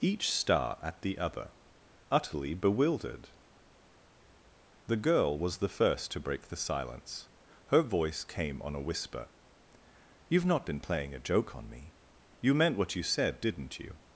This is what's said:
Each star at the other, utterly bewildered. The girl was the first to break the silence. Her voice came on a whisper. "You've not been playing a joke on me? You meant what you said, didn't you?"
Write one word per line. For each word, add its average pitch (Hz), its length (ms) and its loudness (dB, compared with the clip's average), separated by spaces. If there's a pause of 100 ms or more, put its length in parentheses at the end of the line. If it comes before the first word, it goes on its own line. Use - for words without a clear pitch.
Each 196 280 0
star 65 500 2
at 80 220 -6
the 98 160 -2
other, 80 320 -4 (580)
utterly 80 460 0
bewildered. 101 760 0 (1600)
The 113 100 2
girl 110 400 4
was 85 220 -2
the 98 100 2
first - 420 2
to - 80 -6
break 69 280 -4
the - 80 -8
silence. - 760 -6 (380)
Her 160 160 6
voice 85 400 0
came 73 400 -4
on 73 100 -6
a 71 80 -4
whisper. 69 480 -6 (1000)
"You've 175 180 2
not 175 200 2
been 73 140 -4
playing 71 340 -2
a 65 60 -8
joke 90 360 2
on 57 140 -10
me? 64 240 -14 (480)
You 131 140 4
meant 156 220 4
what 98 180 0
you 87 80 -2
said, 101 360 0
didn't 85 400 -4
you?" - 200 -12 (160)